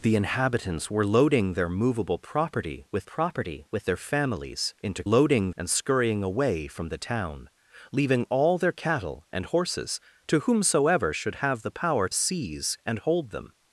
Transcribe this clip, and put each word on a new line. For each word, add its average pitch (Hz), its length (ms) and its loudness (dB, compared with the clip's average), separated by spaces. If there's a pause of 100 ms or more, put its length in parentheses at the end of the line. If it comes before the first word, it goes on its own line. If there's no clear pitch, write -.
The 110 140 4
inhabitants 107 720 -2
were 107 160 2
loading 113 480 4
their 87 160 0
movable 98 480 0
property 92 760 -4
with 98 140 -4
property 117 680 -6
with 104 140 -4
their 90 140 0
families 110 840 -4
into 101 220 -6
loading 113 520 4
and 90 120 -6
scurrying 117 540 0
away 95 460 -2
from 82 200 -6
the 82 100 -6
town, 82 520 -6 (400)
leaving 127 400 2
all 156 260 4
their 175 160 2
cattle 92 600 -4
and 92 140 -4
horses - 520 -2 (300)
to 156 120 4
whomsoever 165 720 2
should - 240 -6
have 131 260 -2
the 104 100 -6
power 131 400 0
seize 87 760 -4
and 113 140 -2
hold 156 320 -2
them. 65 240 -10 (180)